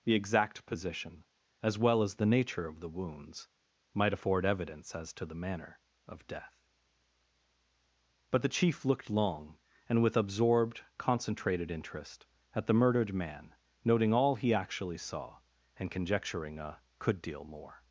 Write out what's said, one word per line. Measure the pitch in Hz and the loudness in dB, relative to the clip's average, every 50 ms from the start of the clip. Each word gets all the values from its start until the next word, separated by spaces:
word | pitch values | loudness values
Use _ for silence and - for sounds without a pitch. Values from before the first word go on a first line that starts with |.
| _ | _
The | 117 113 | 2 2
exact | 107 101 101 110 107 107 107 - - _ | 2 2 2 2 2 2 2 -4 -18 _
position, | - 117 85 92 90 82 - - 76 82 82 - _ _ _ _ _ _ _ | -8 -8 -6 -4 -6 -6 -6 -10 -10 -14 -18 -20 _ _ _ _ _ _ _
as | - 110 104 | -2 -2 0
well | 107 113 120 117 113 | 4 4 4 4 4
as | 107 101 - | 2 0 0
the | - 107 | 2 4
nature | 107 117 127 123 - - - 85 | 4 4 4 2 0 -4 -6 -6
of | 80 78 80 | -6 -8 -10
the | 85 82 | -12 -10
wounds, | 80 90 95 82 76 73 71 - - - - _ _ _ _ _ _ _ _ _ | -6 -6 -6 -6 -8 -10 -14 -14 -16 -16 -18 _ _ _ _ _ _ _ _ _
might | _ 101 104 104 | _ 0 2 2
afford | 98 - - 104 95 92 92 | 0 0 0 0 0 2 2
evidence | 98 101 92 85 78 78 76 82 - - | 2 0 0 -4 -8 -8 -14 -14 -12 -10
as | 85 82 - - | -10 -10 -10 -10
to | - 95 | -10 -10
the | 78 80 | -10 -8
manner | 82 87 95 95 82 71 - - _ _ _ _ _ _ | -6 -6 -6 -6 -6 -8 -14 -18 _ _ _ _ _ _
of | - 113 98 - - | -16 -16 -16 -12 -12
death. | - 76 - - _ _ _ _ _ _ _ _ _ _ _ _ _ _ _ _ _ _ _ _ _ _ _ _ _ _ _ _ _ _ _ _ _ _ _ _ | -12 -12 -12 -16 _ _ _ _ _ _ _ _ _ _ _ _ _ _ _ _ _ _ _ _ _ _ _ _ _ _ _ _ _ _ _ _ _ _ _ _
But | - 123 | 0 2
the | 120 127 - | 2 0 0
Chief | - 180 175 - - - | 2 2 2 2 2 0
looked | 135 131 - - - | 0 0 0 -2 -2
long, | 104 104 107 98 82 76 78 78 80 _ _ _ _ _ _ - | 2 2 2 2 0 -4 -10 -14 -18 _ _ _ _ _ _ 2
and | 120 117 | 4 4
with | 117 113 - | 4 4 4
absorbed, | 117 104 98 98 104 117 117 117 117 113 113 - - - _ _ - | 2 0 0 0 2 4 4 6 4 4 0 -2 -12 -20 _ _ -4
concentrated | - - 123 117 - - 107 - - 104 92 87 87 80 | 0 0 0 0 0 -4 -6 -2 0 0 0 0 -2 -4
interest, | 85 80 78 - - 78 73 - - - - _ _ _ _ _ - | -6 -8 -8 -10 -12 -12 -12 -12 -20 -20 -20 _ _ _ _ _ -6
at | 113 107 | -4 0
the | - 110 | 4 4
murdered | 113 123 127 120 123 113 101 95 | 6 6 6 4 4 0 0 -2
man, | 95 87 78 73 71 76 78 - _ _ _ _ _ _ | -4 -4 -4 -8 -12 -16 -20 -20 _ _ _ _ _ _
noting | 113 117 113 113 107 | 4 4 6 6 4
all | 110 120 135 143 135 | 4 4 4 2 2
he | 110 135 120 | 2 2 2
actually | 110 101 92 - - - 98 90 85 85 | 2 2 0 -4 -6 -6 -6 -6 -6 -8
saw, | - - - 78 65 58 - - _ _ _ _ _ _ _ - | -8 -8 -8 -8 -8 -10 -16 -20 _ _ _ _ _ _ _ -8
and | 98 90 | -8 -4
conjecturing | - 92 90 82 104 98 - - - 87 78 76 76 78 | -4 -4 0 0 0 0 0 -4 -6 -6 -6 -6 -8 -10
a | 76 76 - - _ _ _ _ | -10 -10 -12 -14 _ _ _ _
could | - - 104 90 | 0 0 0 0
deal | - 85 73 71 73 | -4 -8 -8 -8 -12
more. | 76 78 76 76 76 - - _ _ | -12 -12 -14 -14 -16 -18 -20 _ _